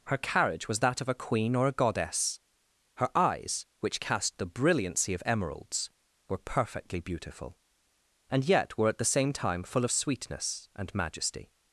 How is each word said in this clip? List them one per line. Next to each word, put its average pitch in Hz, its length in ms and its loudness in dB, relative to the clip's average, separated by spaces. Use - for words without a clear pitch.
Her 139 120 0
carriage 117 500 0
was 107 120 0
that 127 220 2
of 131 80 -2
a 127 40 0
queen 117 420 2
or 127 120 4
a 139 40 2
goddess; 104 680 0
her 127 200 2
eyes, 143 500 2
which - 200 -2
cast - 380 -2
the 104 80 -2
brilliancy 113 680 0
of 87 120 -4
emeralds, 101 640 -2
were 95 100 -2
perfectly - 640 -4
beautiful, 80 580 -8
and 135 160 0
yet 156 320 2
were 110 120 4
at 107 80 -2
the 113 80 -2
same 139 280 2
time 90 300 -2
full 123 220 0
of 120 80 0
sweetness - 840 -4
and 95 200 -8
majesty. - 560 -4